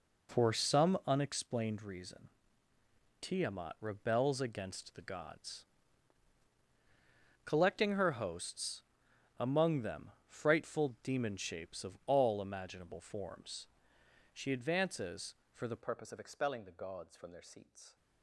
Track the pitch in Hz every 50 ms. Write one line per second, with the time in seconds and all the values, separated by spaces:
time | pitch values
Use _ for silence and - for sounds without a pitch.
0 | _ _ _ _ _ - - 127 120 113 110 - - - - 143 156 185 190 -
1 | - - 135 139 143 - - - - _ - 117 110 110 107 101 107 101 95 90
2 | 90 95 - - - - _ _ _ _ _ _ _ _ _ _ _ _ _ _
3 | _ _ _ _ - - 185 190 170 120 101 90 85 78 - _ 107 110 98 98
4 | _ 117 110 117 131 143 139 123 139 120 107 104 95 95 92 - - - _ -
5 | 87 - 95 90 78 76 - - - - - - - _ _ _ _ _ _ _
6 | _ _ _ _ _ _ _ _ _ _ _ _ _ _ _ _ _ _ _ _
7 | _ _ _ _ _ _ _ _ _ - 156 151 175 196 - - 214 208 202 196
8 | 196 175 139 110 113 90 82 87 - - - - - - - - _ _ _ _
9 | _ _ _ _ _ _ _ - 120 127 139 156 160 165 156 143 110 101 78 76
10 | - - - _ _ _ - - - 151 156 165 - - - 156 151 135 117 _
11 | - - 131 127 120 107 98 92 - - 92 82 82 - - - - 92 92 101
12 | _ - 139 139 131 117 104 101 98 98 98 95 92 90 - 92 90 87 85 85
13 | - - - 104 95 85 - - - - - - - _ _ _ _ _ _ _
14 | _ _ _ - _ _ _ - - 135 135 127 117 151 170 185 190 180 - -
15 | 104 90 87 95 - - - _ _ _ _ - 131 113 113 - - - 113 -
16 | 113 - 117 101 104 - - _ 147 143 135 117 101 95 85 82 101 95 95 90
17 | 82 - - - - 87 87 82 - - - 107 - _ _ - - - _ _
18 | _ _ _ _